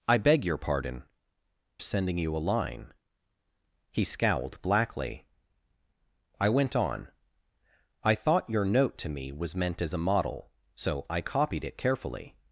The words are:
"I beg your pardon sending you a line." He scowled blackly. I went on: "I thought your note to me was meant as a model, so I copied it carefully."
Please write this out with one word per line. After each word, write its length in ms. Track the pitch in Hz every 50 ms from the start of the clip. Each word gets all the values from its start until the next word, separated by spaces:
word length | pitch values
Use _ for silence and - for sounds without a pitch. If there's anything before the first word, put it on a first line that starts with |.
| _
"I 100 | - 123
beg 280 | 120 104 143 160 156 104
your 120 | 87 78
pardon 460 | 69 - - 73 67 64 64 62 64 - _ _ _ _ _ _ _ _ _ _ _ _ _ _
sending 400 | - - - - 101 95 92 87
you 160 | 87 82 80 78
a 60 | 80
line." 540 | 78 92 107 117 - 110 117 110 110 - - _ _ _ _ _ _ _ _ _ _ _ _ _ _ _ _ _ _ _
He 140 | - - 98
scowled 560 | - - - 117 107 92 65 62 65 - -
blackly. 680 | - 90 98 107 117 - - - 67 58 - - - _ _ _ _ _ _ _ _ _ _ _ _ _ _ _ _ _ _ _ _ _ _ _
I 80 | 101
went 280 | 104 110 139 139 127 -
on: 340 | 127 101 73 57 50 - - _ _ _ _ _ _ _ _ _ _ _ _ _ _ _ _ _ _ -
"I 120 | 110 110
thought 340 | - - 151 165 180 - -
your 140 | 110 107 101
note 340 | 98 101 127 139 113 - -
to 100 | - 78
me 240 | 73 69 67 67 69
was 220 | 73 85 80 82
meant 260 | 92 90 90 85 -
as 120 | 87 78 90
a 40 |
model, 540 | 82 85 92 101 95 78 64 - - - _ _ _ _ _ _
so 320 | - - 90 76 69 - -
I 100 | 82 87
copied 460 | 87 - - 135 151 - - - -
it 120 | 71 -
carefully." 600 | - - 127 131 - - 71 60 - - - - _ _ _